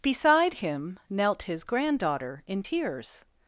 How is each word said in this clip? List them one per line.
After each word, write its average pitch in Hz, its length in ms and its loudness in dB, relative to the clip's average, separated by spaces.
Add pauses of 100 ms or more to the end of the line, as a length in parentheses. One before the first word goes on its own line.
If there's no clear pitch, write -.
Beside 311 520 4
him 156 420 -4 (140)
knelt 202 320 0
his 165 200 -6
granddaughter 160 840 -2
in 196 160 -4
tears. 190 640 -4 (220)